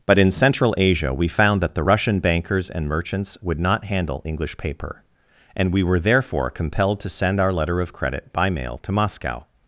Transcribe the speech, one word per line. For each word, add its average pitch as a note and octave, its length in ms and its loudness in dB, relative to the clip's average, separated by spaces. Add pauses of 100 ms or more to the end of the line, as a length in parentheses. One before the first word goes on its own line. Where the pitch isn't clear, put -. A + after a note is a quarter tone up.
But G2 120 4
in F#2+ 140 6
central C3 460 2
Asia F2+ 360 2
we E2 140 0
found G#2 340 2
that F2 140 -2
the E2 80 -2
Russian G2+ 380 2
bankers F2 500 0
and D#2+ 180 -4
merchants F2 540 -4
would E2+ 180 -2
not F#2 260 0
handle F2+ 400 -2
English D#2 320 -4
paper, - 460 -8 (520)
and F#2 180 0
we F#2+ 100 4
were F2 160 2
therefore E2+ 500 0
compelled G2 520 -2
to - 80 -8
send G2 300 0
our F#2+ 140 2
letter E2+ 280 0
of F2 120 -6
credit - 400 -6
by F#2 160 0
mail C2 340 -6
to - 80 -6
Moscow. F#2+ 540 -4 (220)